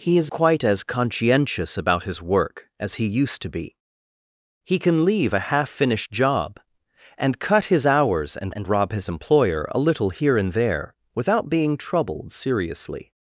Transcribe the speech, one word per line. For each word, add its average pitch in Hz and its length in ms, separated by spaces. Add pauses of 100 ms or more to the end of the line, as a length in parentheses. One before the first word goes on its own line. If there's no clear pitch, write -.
He 175 160
is 156 140
quite 160 360
as 104 180
conscientious 123 920
about 87 260
his 90 180
work 87 460 (100)
as - 180
he 113 120
used 120 360
to - 60
be. - 280 (880)
He 185 140
can 165 260
leave 180 280
a 98 220
half 143 160
finished 120 420
job, 113 480 (600)
and 135 200
cut 208 260
his 147 200
hours 120 500
and 95 200
and 101 180
rob 101 240
his 104 180
employer 87 640
a - 80
little 139 320
here 139 260
and 95 160
there 98 400 (220)
without 190 340
being 151 280
troubled 101 540
seriously. 90 800 (180)